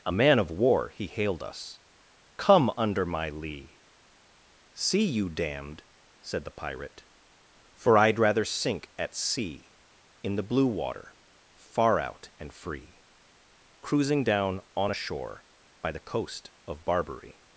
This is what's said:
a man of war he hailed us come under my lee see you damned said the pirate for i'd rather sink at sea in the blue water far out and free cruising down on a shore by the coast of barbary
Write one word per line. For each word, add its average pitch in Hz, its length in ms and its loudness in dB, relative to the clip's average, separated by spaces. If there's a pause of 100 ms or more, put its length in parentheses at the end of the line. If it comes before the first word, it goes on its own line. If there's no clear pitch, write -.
a 92 60 -2
man 123 280 6
of 87 100 0
war 90 400 2
he - 180 -8
hailed 101 360 -4
us - 360 -14 (580)
come 165 380 6
under 104 300 0
my 80 240 -4
lee 76 520 -10 (920)
see - 320 0
you 107 240 0
damned 76 540 -6 (380)
said 85 220 -6
the 76 80 -12
pirate 67 540 -12 (720)
for 113 220 6
i'd 107 200 6
rather 107 280 4
sink - 520 -4
at - 180 -6
sea - 600 -6 (480)
in 101 120 -2
the 101 80 -2
blue 123 240 2
water 71 480 -6 (380)
far 113 460 2
out 64 300 -8 (100)
and 73 120 -12
free - 520 -12 (800)
cruising 143 420 0
down 98 380 0 (140)
on 101 160 0
a 104 60 0
shore 64 520 -8 (360)
by 82 100 -4
the 76 80 -10
coast - 520 -8 (140)
of 76 180 -10
barbary 78 580 -4 (140)